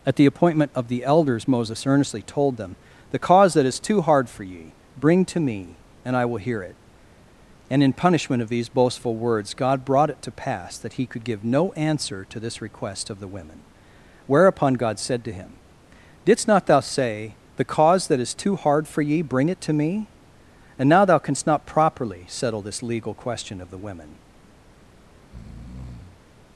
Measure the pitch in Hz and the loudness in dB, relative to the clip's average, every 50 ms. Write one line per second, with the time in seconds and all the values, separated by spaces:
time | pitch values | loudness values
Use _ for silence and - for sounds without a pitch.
0 | _ 139 127 - 147 139 - - 175 170 151 156 147 139 - 131 120 117 123 123 | _ -2 4 6 6 4 6 4 2 2 4 2 0 0 -2 -8 -4 -4 -6 -4
1 | 120 131 147 170 160 139 120 110 - - 131 120 117 107 113 - - 135 135 143 | 0 2 2 4 4 2 -2 -2 0 0 0 0 -2 -4 -8 -6 0 2 2 2
2 | 135 - - 107 92 - - 147 143 139 127 113 101 87 92 _ - - - - | 2 0 -4 -12 -12 -8 -2 0 0 0 -2 -4 -12 -12 -14 _ -20 -20 -20 -20
3 | - - - 170 - - 175 190 202 180 151 160 135 131 - - - - 214 202 | -12 -8 -6 -6 2 6 6 8 8 6 6 2 2 2 -2 -4 -4 0 0 0
4 | 160 165 151 139 127 117 - - 104 92 90 85 80 80 - _ _ _ _ 131 | 4 4 4 2 2 0 -8 -14 -14 -14 -14 -16 -18 -20 -20 _ _ _ _ 0
5 | 135 151 170 185 185 - - 175 156 131 110 98 92 82 85 - - - - - | 2 4 4 4 2 0 -2 -2 -2 -2 -4 -6 -10 -12 -18 -20 -20 -20 -20 -16
6 | _ 127 127 127 123 120 120 107 92 123 120 107 90 82 - _ _ - _ _ | _ -4 -2 0 0 -2 -4 -6 -4 -4 -6 -6 -6 -10 -14 _ _ -20 _ _
7 | - - - _ - _ _ _ - _ - - - - 131 139 143 135 123 - | -20 -20 -20 _ -20 _ _ _ -20 _ -20 -20 -8 -2 2 2 2 2 2 2
8 | - 180 175 143 - - 139 120 117 107 120 117 117 - - 135 123 127 - - | 2 2 2 2 0 -2 -2 -2 -2 -2 -4 -4 -4 -2 2 2 2 2 0 -4
9 | - 123 113 110 117 120 113 107 101 - - - 135 127 139 135 123 135 135 139 | -6 -6 -4 -2 -2 -2 -2 -2 -2 -6 -8 -4 -2 -2 -2 -2 -2 0 2 2
10 | 151 - - - - 127 - - - 135 120 95 87 - - - - 113 - - | 2 2 -2 -8 -12 -14 -14 -10 -8 -6 -6 -6 -8 -14 -16 -14 -14 -12 -6 -8
11 | 131 - - 120 110 120 113 98 104 117 127 143 175 190 - 160 156 156 156 143 | -8 -6 -8 -10 -8 -8 -8 -6 -4 0 0 0 0 0 -2 -4 -2 -2 -2 -2
12 | - - - 95 95 _ - 120 107 117 - - 113 104 - - 127 104 95 - | -4 -8 -10 -12 -14 _ -14 -12 -10 -10 -10 -10 -12 -14 -12 -10 -10 -10 -10 -10
13 | - - 107 98 101 92 98 95 80 78 - - - - _ - - - - - | -12 -12 -12 -12 -12 -14 -12 -14 -16 -16 -20 -20 -20 -20 _ -20 -20 -20 -20 -20
14 | - - - - _ - 135 151 185 190 - - 151 135 131 113 123 110 107 - | -20 -20 -20 -20 _ 2 4 6 6 6 6 4 2 2 2 2 0 -4 -4 -4
15 | - - 131 120 110 120 92 92 92 87 - - _ - _ _ _ _ - - | -6 -6 -6 -6 -6 -10 -12 -12 -16 -16 -20 -20 _ -20 _ _ _ _ -20 -20
16 | - - - _ - - 240 - - - 214 180 - - 156 139 - - - - | -20 -20 -20 _ 2 2 2 2 4 2 2 4 6 4 4 4 4 0 -4 -2
17 | 131 117 107 107 110 110 - - _ _ _ - - - - - 156 160 180 190 | -2 -2 -4 -6 -10 -12 -14 -20 _ _ _ -4 -4 -2 2 4 6 6 6 4
18 | - - 156 127 120 - - - - 202 196 - - 151 143 156 156 - - 160 | 2 0 0 0 0 -4 -8 -4 -2 -2 -2 0 2 2 2 2 0 -2 -4 -4
19 | 147 147 147 165 170 127 131 127 139 165 185 - - - 151 147 147 156 185 214 | -2 0 0 -2 -2 0 0 0 2 0 -2 -4 -4 -2 -2 0 0 -2 -2 -4
20 | 214 - - - - - _ - - - _ - - - - - 131 139 160 190 | -8 -10 -16 -20 -20 -20 _ -20 -20 -20 _ -20 -20 -20 -6 0 4 6 6 6
21 | 208 185 170 139 - - 139 - - 156 151 139 - - - 156 156 156 - - | 8 6 4 2 2 -2 -6 -2 0 0 0 0 -2 -2 2 2 2 2 0 -4
22 | 135 107 92 87 90 - - - 135 120 110 107 98 104 98 - 127 117 117 113 | -8 -8 -8 -12 -16 -14 -8 -4 -4 -4 -4 -4 -8 -8 -10 -8 -6 -6 -6 -6
23 | 104 110 98 - - 127 113 107 - - 107 92 90 87 95 92 101 104 92 82 | -6 -8 -12 -8 -8 -8 -8 -8 -10 -12 -14 -14 -14 -14 -14 -14 -12 -12 -14 -14
24 | 78 73 76 - - - _ - - - - _ _ _ _ _ - - _ - | -16 -20 -20 -20 -20 -20 _ -20 -20 -20 -20 _ _ _ _ _ -20 -20 _ -20
25 | - - _ - - - - 58 55 - 55 58 58 60 62 64 64 62 60 57 | -20 -20 _ -20 -20 -20 -20 -20 -18 -18 -18 -18 -18 -16 -16 -16 -16 -16 -16 -18
26 | 90 90 - _ _ _ _ - - _ _ | -20 -20 -20 _ _ _ _ -20 -20 _ _